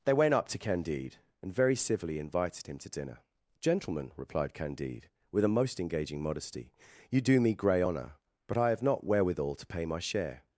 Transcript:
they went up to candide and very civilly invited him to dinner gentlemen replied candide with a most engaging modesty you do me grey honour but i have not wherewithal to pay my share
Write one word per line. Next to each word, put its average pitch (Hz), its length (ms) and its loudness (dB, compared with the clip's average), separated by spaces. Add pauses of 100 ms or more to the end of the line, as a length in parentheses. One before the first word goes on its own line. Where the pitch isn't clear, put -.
they 139 80 4
went 147 200 6
up - 160 2
to - 80 -6
candide 78 600 -2 (240)
and 92 120 -10
very 127 220 4
civilly 87 420 -2
invited 82 500 -2
him 71 120 -10
to - 100 -14
dinner 67 300 -8 (400)
gentlemen 82 580 -2
replied 69 360 -2
candide 69 560 -6 (220)
with 104 120 2
a 107 40 4
most 120 320 2
engaging 78 420 -2
modesty 73 500 -6 (400)
you 131 100 2
do 127 180 6
me 117 140 4
grey 92 300 4
honour 73 340 -2 (320)
but 120 100 -2
i 120 120 4
have 113 140 0
not 131 220 0
wherewithal 85 520 2
to - 100 -18
pay 82 180 -4
my 80 140 -4
share 78 440 -4 (160)